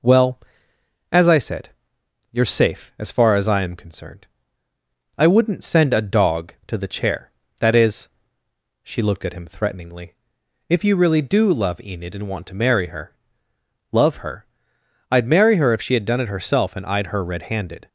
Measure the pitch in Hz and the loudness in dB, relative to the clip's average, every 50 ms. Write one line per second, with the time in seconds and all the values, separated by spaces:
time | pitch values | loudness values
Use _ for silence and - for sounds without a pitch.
0 | - 120 127 127 127 127 127 _ - _ _ _ _ _ _ _ _ _ _ _ | 4 4 4 6 4 2 -2 _ -20 _ _ _ _ _ _ _ _ _ _ _
1 | _ _ - 180 175 170 165 147 - - 90 80 - - _ _ _ _ _ _ | _ _ 2 4 4 4 4 2 0 -4 -10 -10 -10 -14 _ _ _ _ _ _
2 | _ _ _ _ _ _ - 117 123 - - - 120 87 80 - - - _ - | _ _ _ _ _ _ 0 0 0 0 2 2 2 0 0 -6 -16 -20 _ -12
3 | 110 - - - 117 113 104 101 95 107 104 98 95 90 87 - - 87 - - | -12 -6 0 2 4 4 4 2 2 0 0 0 -2 -4 -8 -12 -16 -20 -18 -16
4 | - - - - _ _ _ _ _ _ _ _ _ _ _ _ _ _ _ _ | -16 -18 -18 -18 _ _ _ _ _ _ _ _ _ _ _ _ _ _ _ _
5 | _ _ _ - 151 170 190 220 226 220 180 - - - - 160 156 135 123 110 | _ _ _ 2 2 4 4 4 2 0 -6 -8 -8 0 2 2 4 4 2 0
6 | 110 98 113 107 98 85 82 85 85 - - _ _ - - 98 98 95 - - | 0 0 2 2 2 2 0 -2 -8 -10 -20 _ _ -8 -6 -6 -6 -8 -6 -4
7 | - 110 85 - - _ _ _ _ _ _ _ 117 113 113 120 113 110 101 - | -4 -4 -4 -4 -10 _ _ _ _ _ _ _ 0 2 4 4 4 4 0 -6
8 | - _ _ _ _ _ _ _ _ _ _ _ _ _ _ _ _ - - - | -14 _ _ _ _ _ _ _ _ _ _ _ _ _ _ _ _ -10 -6 -2
9 | 107 104 101 - - 90 - 85 85 82 - - 107 101 - 92 85 85 85 87 | -2 -2 -2 -2 -6 -10 -10 -10 -16 -16 -6 -4 -4 -4 -4 -6 -14 -14 -14 -16
10 | 87 85 _ _ _ _ _ _ _ _ _ _ _ _ 165 170 - 208 202 180 | -16 -16 _ _ _ _ _ _ _ _ _ _ _ _ -2 0 2 0 2 4
11 | 180 170 160 156 143 123 196 214 220 208 170 120 101 90 87 - - 101 92 82 | 2 4 2 2 0 2 2 2 4 2 2 0 0 -2 -4 -6 -10 -12 -10 -10
12 | 85 90 92 98 104 98 95 92 90 - 92 98 113 127 123 101 90 80 80 76 | -10 -10 -8 -8 -8 -6 -8 -8 -10 -12 -6 -2 0 0 2 0 -2 -4 -8 -12
13 | 76 - _ _ _ _ _ _ _ _ _ _ _ _ _ _ _ _ - 110 | -12 -14 _ _ _ _ _ _ _ _ _ _ _ _ _ _ _ _ 2 2
14 | 131 160 - - - 80 67 107 _ _ _ _ _ _ _ _ _ _ _ _ | 2 2 0 -4 -12 -12 -12 -12 _ _ _ _ _ _ _ _ _ _ _ _
15 | _ _ 131 127 117 117 147 185 214 226 220 175 147 123 113 107 - - 127 117 | _ _ 0 0 2 2 2 4 4 4 4 4 2 2 0 0 -2 -2 -2 -2
16 | 101 104 120 127 127 104 101 92 - - 143 131 101 92 - 101 92 85 98 101 | 0 -2 -4 -2 -4 -6 -6 -8 -4 -2 0 0 0 -2 -6 -10 -6 -4 -4 -4
17 | 101 101 - 101 90 87 90 87 - - 110 110 98 85 82 - - _ | -4 -4 -4 -6 -4 -4 -6 -8 -8 -6 -6 -6 -6 -8 -12 -16 -18 _